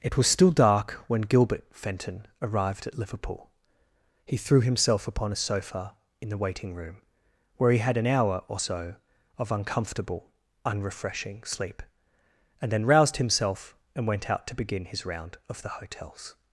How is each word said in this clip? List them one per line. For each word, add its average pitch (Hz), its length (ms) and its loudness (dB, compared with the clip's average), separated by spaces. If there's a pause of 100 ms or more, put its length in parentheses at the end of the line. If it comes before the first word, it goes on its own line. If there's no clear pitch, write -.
It - 160 -2
was 127 80 4
still - 240 8
dark 104 560 4
when 110 240 0
Gilbert 120 420 6
Fenton 92 540 -8 (160)
arrived 98 460 -2
at - 100 -8
Liverpool. - 540 -8 (760)
He - 100 -2
threw 139 260 6
himself 117 460 2
upon 107 240 -2
a 104 60 -4
sofa 95 560 -4 (300)
in 110 80 -8
the 104 80 -4
waiting 95 360 -4
room, 85 280 -12 (560)
where 123 120 6
he 120 100 4
had 117 180 2
an 113 80 2
hour 113 420 2
or 95 100 -6
so 87 360 -6 (440)
of 117 120 -4
uncomfortable, 104 800 -4 (340)
unrefreshing 101 800 -6
sleep, - 400 -8 (800)
and 117 100 -4
then 107 140 0
roused 147 320 6
himself 104 580 -2 (220)
and 117 100 -2
went 104 240 -2
out - 160 -2
to - 80 -10
begin 101 300 -4
his - 200 -10
round 85 320 -10 (120)
of - 140 -10
the - 180 -10
hotels. - 560 -16 (160)